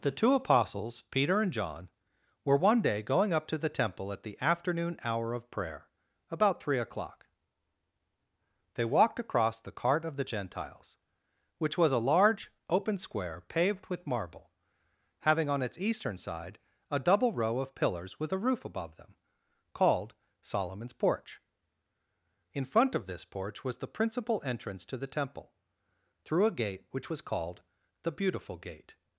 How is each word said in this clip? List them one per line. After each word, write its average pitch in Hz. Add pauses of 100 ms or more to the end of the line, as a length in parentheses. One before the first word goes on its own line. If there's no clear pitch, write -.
The 143
two 233
apostles, 117
Peter 160
and 185
John, 90 (540)
were 139
one 208
day 107
going 170
up 156
to 156
the 147
temple 98
at 98
the 107
afternoon 170
hour 117
of 120
prayer, 82 (420)
about 185
three 139
o'clock. - (1500)
They 120
walked 160
across 113
the 95
cart 143
of 156
the 139
Gentiles, 92 (600)
which 156
was 160
a 120
large, 196 (180)
open 160
square 87
paved 185
with -
marble, 110 (680)
having 156
on 143
its 123
eastern 170
side 85 (320)
a 143
double 208
row 117
of 135
pillars 95
with 151
a 190
roof 233
above 90
them, - (580)
called 110 (260)
Solomon's 98
Porch. - (1160)
In 139
front 254
of 107
this 90
porch 101
was 127
the -
principal 226
entrance 113
to -
the 127
Temple, - (720)
through 180
a 190
gate 101
which -
was 156
called 90 (440)
"The 165
Beautiful 147
Gate." - (240)